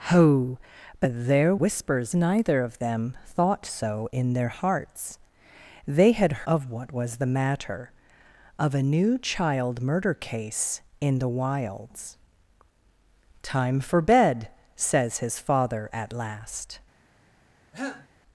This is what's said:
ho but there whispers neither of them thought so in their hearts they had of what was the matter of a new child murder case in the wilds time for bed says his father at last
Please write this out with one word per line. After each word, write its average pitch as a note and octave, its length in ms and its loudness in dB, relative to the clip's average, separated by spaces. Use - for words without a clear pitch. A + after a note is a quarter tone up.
ho C#3 520 6
but A#2+ 280 -2
there D3 320 4
whispers C#3+ 560 -2
neither F3 480 2
of A#2+ 160 -6
them A#2 360 -2
thought F3+ 300 0
so A2 460 -6
in B2+ 200 0
their B2 160 0
hearts - 720 -4
they E3+ 260 6
had F#3 360 0
of D3+ 240 0
what A#2+ 240 -8
was A#2+ 240 -4
the C3 100 -2
matter C3+ 680 -2
of D3 160 0
a C3+ 80 2
new F3 340 2
child C3 640 -2
murder E3 320 0
case - 680 -6
in C#3 160 2
the B2+ 120 -2
wilds B2 920 -6
time C3 400 -2
for E3+ 220 0
bed D#3 460 4
says B2 400 0
his A#2+ 220 -6
father B2 520 -2
at A2 220 -8
last A2 680 -12